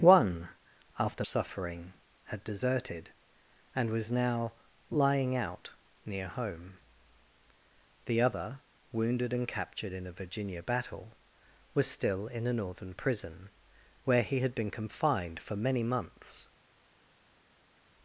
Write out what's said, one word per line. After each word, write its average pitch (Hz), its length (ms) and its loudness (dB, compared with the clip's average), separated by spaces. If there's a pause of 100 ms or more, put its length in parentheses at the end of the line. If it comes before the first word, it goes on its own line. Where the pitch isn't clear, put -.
One, 110 480 8 (480)
after 110 300 0
suffering, 90 680 -4 (320)
had - 180 -8
deserted, 107 640 -2 (640)
and 117 160 0
was 110 220 -2
now 120 400 0 (380)
"lying 139 440 2
out" 92 380 -4 (320)
near 95 240 -4
home. 92 500 -6 (1300)
The 117 180 2
other, 117 380 0 (320)
wounded 120 420 0
and 123 140 -2
captured - 440 -6
in 92 140 -6
a 90 60 -8
Virginia 92 500 -6
battle, 113 540 -4 (580)
was 139 140 4
still 101 400 0
in 120 180 -4
a 123 80 2
Northern 92 400 -4
prison, 92 560 -4 (540)
where 123 180 6
he 135 160 0
had 127 160 0
been 107 160 -2
confined 104 680 -2
for - 160 -6
many 123 260 0
months. - 680 -4 (1600)